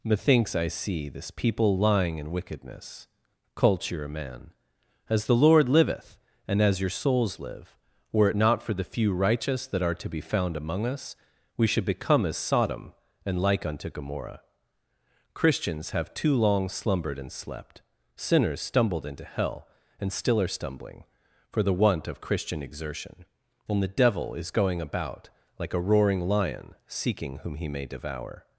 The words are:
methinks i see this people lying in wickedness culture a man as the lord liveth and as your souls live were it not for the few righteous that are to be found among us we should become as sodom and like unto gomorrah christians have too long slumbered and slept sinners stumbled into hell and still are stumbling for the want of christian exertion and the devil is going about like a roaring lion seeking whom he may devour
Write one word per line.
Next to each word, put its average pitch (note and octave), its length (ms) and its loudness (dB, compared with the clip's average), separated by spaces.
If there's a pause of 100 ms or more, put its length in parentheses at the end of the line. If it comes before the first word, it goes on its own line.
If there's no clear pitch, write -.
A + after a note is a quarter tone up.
methinks A2+ 520 2
i E2+ 120 0
see E2 420 -4
this - 220 -12
people G#2+ 460 2
lying F#2 400 2
in D2+ 140 -6
wickedness C#2 760 -8 (480)
culture F2+ 480 2
a D2 60 -6
man C2 420 -8 (600)
as G#2+ 140 2
the A#2+ 100 4
lord D3+ 320 6
liveth C3 500 2 (300)
and G2+ 140 2
as G2+ 180 4
your F#2+ 100 0
souls B2 480 0
live A#1+ 400 -12 (360)
were G#2+ 160 6
it - 80 0
not A2 260 4
for G#2+ 140 -2
the F2+ 80 -2
few G#2+ 280 0
righteous A2 540 0
that F#2 160 -2
are E2+ 140 2
to - 120 -10
be E2 140 -4
found F2+ 340 -2
among D#2+ 300 -4
us C3 300 -6 (420)
we A#2 80 4
should G#2+ 180 0
become G2+ 440 2
as D#2 100 -4
sodom F2 560 -2 (320)
and F2+ 160 0
like G2 240 0
unto D#2 240 -4
gomorrah C#2+ 520 -8 (920)
christians E2+ 560 0
have E2+ 240 -4
too D3 220 0
long G2+ 340 2
slumbered D#2+ 480 -2
and C2+ 140 -10
slept - 500 -12 (340)
sinners G#2 460 2
stumbled F#2 420 0
into C#2+ 220 -8
hell C2 420 -4 (320)
and F#2+ 140 -2
still A#2 260 2
are F#2+ 80 2
stumbling B1+ 580 -10 (460)
for G#2+ 120 0
the F#2+ 100 4
want F#2 340 4
of D#2 140 -8
christian F2 400 -2
exertion D2+ 640 -10 (420)
and G2+ 140 2
the G2 60 2
devil F#2+ 480 2
is E2+ 160 -6
going F#2 280 2
about D#2 500 -6 (280)
like E2 160 -6
a F2+ 80 0
roaring G2 460 4
lion D2+ 480 -2 (100)
seeking D2+ 520 -4
whom D#2 180 -8
he D#2 120 -4
may C#2+ 200 -4
devour B1 580 -10 (120)